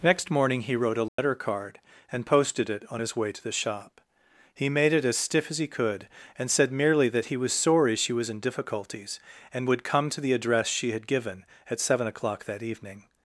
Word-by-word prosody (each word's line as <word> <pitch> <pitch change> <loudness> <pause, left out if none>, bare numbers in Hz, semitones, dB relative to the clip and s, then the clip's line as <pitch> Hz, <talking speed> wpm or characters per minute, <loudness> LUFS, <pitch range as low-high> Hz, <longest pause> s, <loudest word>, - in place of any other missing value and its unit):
Next 175 +1 +4
morning 135 -4 +2
he 125 +2 -2
wrote 115 -1 0
a 115 - +2
letter 130 +5 -1
card 100 -4 -6 0.3
and 125 -2 -5
posted 140 -5 +3
it 105 - -6
on 115 - -6
his 115 -1 -4
way 110 -3 -1
to - - -14
the - - -6
shop. - - -4 0.5
He 140 - -1
made 145 +2 +4
it 155 -3 +4
as 120 -2 +2
stiff 155 -1 +1
as 160 - -2
he 155 - -1
could 105 -7 -3 0.3
and 125 0 -4
said 140 +1 +5
merely 145 0 +4
that 115 -1 -1
he 140 - -4
was 125 0 -1
sorry 160 -9 +5
she 120 - +1
was 120 -1 -2
in 110 - -8
difficulties 105 -3 -6 0.3
and 125 0 -4
would 125 -1 +2
come 145 0 +1
to 160 - -4
the 135 -3 0
address 115 -2 +2
she 120 -2 0
had 110 0 -7
given 115 -9 -3 0.2
at - - -3
seven 125 -2 +2
o'clock 105 -2 -5
that 100 - -8
evening. 100 -3 -10
125 Hz, 220 wpm, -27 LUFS, 110-140 Hz, 0.5 s, said